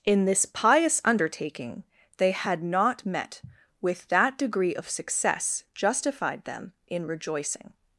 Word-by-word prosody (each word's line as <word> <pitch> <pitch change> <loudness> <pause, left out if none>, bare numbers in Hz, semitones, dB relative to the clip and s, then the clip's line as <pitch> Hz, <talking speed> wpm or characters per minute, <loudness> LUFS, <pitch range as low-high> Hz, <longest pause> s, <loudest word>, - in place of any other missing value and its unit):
In 200 -2 +4
this 195 0 +4
pious 300 +6 +4
undertaking 160 - -1 0.3
they 185 0 +4
had 180 -3 -3
not 195 +8 +1
met 185 -5 -5 0.4
with 180 -1 -3
that 220 +9 +4
degree 210 -10 -1
of - - -9
success - - 0
justified 270 +1 -1
them 210 -6 -11
in 175 -2 -5
rejoicing. 160 +5 -6
195 Hz, 130 wpm, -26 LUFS, 175-230 Hz, 0.4 s, In